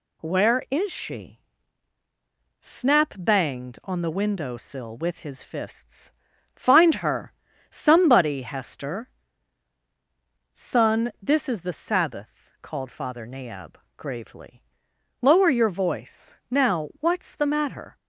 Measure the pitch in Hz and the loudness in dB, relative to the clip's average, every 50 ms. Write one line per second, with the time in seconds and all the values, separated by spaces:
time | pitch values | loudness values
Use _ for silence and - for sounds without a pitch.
0 | _ _ _ _ - 160 175 185 202 220 240 254 - _ 262 311 403 381 - - | _ _ _ _ -6 -2 0 2 2 2 2 0 -2 _ -2 -2 0 -2 -4 -8
1 | - - 139 110 92 - 110 _ _ _ _ _ _ _ _ _ _ _ _ _ | -8 -8 -8 -10 -10 -14 -18 _ _ _ _ _ _ _ _ _ _ _ _ _
2 | _ _ _ _ _ _ _ _ _ _ _ _ - - - - - 262 294 302 | _ _ _ _ _ _ _ _ _ _ _ _ -10 -8 -6 -2 0 2 2 2
3 | 302 - - 202 175 214 208 196 170 147 131 123 123 127 120 - _ - 185 175 | 2 0 -4 -4 0 2 4 4 2 0 -2 -6 -8 -10 -12 -12 _ -4 -4 -2
4 | 170 165 156 190 208 208 202 170 151 127 123 117 - - - 135 120 113 113 127 | -2 -2 -2 0 -2 -2 -2 -2 -4 -6 -6 -6 -8 -8 -8 -6 -8 -8 -8 -4
5 | 160 175 170 - - 151 135 - - - - 147 113 - - - - _ - - | -4 -4 -4 -4 -10 -10 -10 -10 -12 -10 -8 -8 -8 -8 -12 -20 -20 _ -20 -20
6 | - - _ _ _ _ _ _ _ _ _ _ - 254 262 311 349 339 269 196 | -20 -20 _ _ _ _ _ _ _ _ _ _ 4 6 8 8 8 6 4 2
7 | - 151 135 117 98 - _ _ _ _ _ _ _ _ - - - 294 311 349 | -2 -2 -2 -2 -6 -10 _ _ _ _ _ _ _ _ -8 0 4 6 6 8
8 | 370 311 254 190 156 151 143 135 123 113 147 135 123 - - - 143 139 165 214 | 8 8 6 6 6 2 -2 -4 -6 -6 -6 -6 -6 -6 -8 -6 -6 -6 -6 -6
9 | 247 _ _ _ _ _ _ _ _ _ _ _ _ _ _ _ _ _ _ _ | -10 _ _ _ _ _ _ _ _ _ _ _ _ _ _ _ _ _ _ _
10 | _ _ _ _ _ _ _ _ _ _ _ - - - - 247 226 220 220 226 | _ _ _ _ _ _ _ _ _ _ _ -14 -12 0 2 4 4 4 2 0
11 | 226 233 _ _ - 226 294 302 - - 240 180 160 180 170 - - - 220 190 | -2 -4 _ _ 0 0 0 0 2 -2 -4 -4 -4 -6 -6 -6 -4 -2 0 0
12 | 170 147 - 101 107 _ _ _ _ _ _ _ - - - 143 131 120 - - | 0 -2 -4 -10 -14 _ _ _ _ _ _ _ -14 -8 -8 -8 -8 -8 -8 -8
13 | 143 127 123 120 113 117 131 135 131 120 104 95 85 78 _ - _ _ _ - | -8 -8 -6 -8 -12 -12 -12 -12 -10 -10 -10 -12 -12 -16 _ -20 _ _ _ -10
14 | - 147 127 120 110 - - 85 76 - _ - _ _ _ _ _ _ _ _ | -8 -8 -8 -8 -10 -12 -16 -18 -18 -18 _ -20 _ _ _ _ _ _ _ _
15 | _ _ _ _ - 262 320 381 392 339 269 233 233 208 170 185 190 180 139 110 | _ _ _ _ 4 6 6 6 6 4 4 2 2 0 0 0 0 0 -2 -2
16 | 117 - - - - - - _ _ _ 247 277 269 233 185 165 151 - - _ | -6 -14 -16 -16 -16 -18 -20 _ _ _ 0 2 2 2 2 0 -2 -6 -8 _
17 | - 330 359 - - - - _ 294 285 294 302 302 254 165 120 76 101 - _ | 0 0 0 0 -4 -12 -4 _ 0 0 2 0 0 -2 -4 -10 -14 -14 -18 _
18 | _ | _